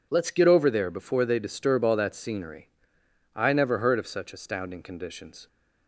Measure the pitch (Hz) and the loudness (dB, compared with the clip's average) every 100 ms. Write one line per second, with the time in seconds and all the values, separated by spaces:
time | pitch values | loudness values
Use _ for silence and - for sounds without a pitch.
0 | _ 165 165 - 170 175 143 110 92 90 | _ -2 0 4 6 8 6 0 -2 -6
1 | - 131 120 117 104 - 139 131 113 107 | -2 0 2 0 -2 -4 0 2 2 2
2 | 101 - - 104 82 76 - _ _ _ | 0 -4 -8 -8 -8 -14 -20 _ _ _
3 | _ _ _ - 120 143 135 110 120 120 | _ _ _ -2 0 2 0 0 2 0
4 | - 101 90 95 - 98 92 90 - 87 | -4 -12 -12 -16 -10 -8 -8 -12 -14 -10
5 | 85 - 82 78 - _ _ _ | -10 -12 -18 -20 -20 _ _ _